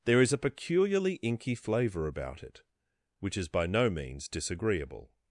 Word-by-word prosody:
There 120 +1 +7
is 130 +2 +6
a - - +4
peculiarly 185 +6 +1
inky 115 +2 -2
flavor 110 -8 -1
about 65 -3 -8
it, - - -18 0.6
which 100 +1 -4
is 95 -4 -3
by 85 +1 0
no 115 +7 +4
means 70 - -6
disagreeable. 90 -6 -3
110 Hz, 160 wpm, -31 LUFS, 85-130 Hz, 0.6 s, There